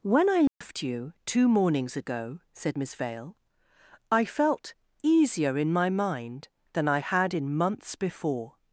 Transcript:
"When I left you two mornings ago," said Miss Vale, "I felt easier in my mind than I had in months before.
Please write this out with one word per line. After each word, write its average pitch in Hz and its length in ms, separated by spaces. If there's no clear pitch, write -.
"When 294 280
I 359 100
left - 400
you 127 320
two 247 200
mornings 175 480
ago," 123 440
said 147 260
Miss 139 180
Vale, 120 400
"I 226 120
felt - 480
easier 262 540
in 151 160
my 180 160
mind 147 580
than 151 140
I 147 140
had 185 340
in 143 220
months 180 400
before. 135 640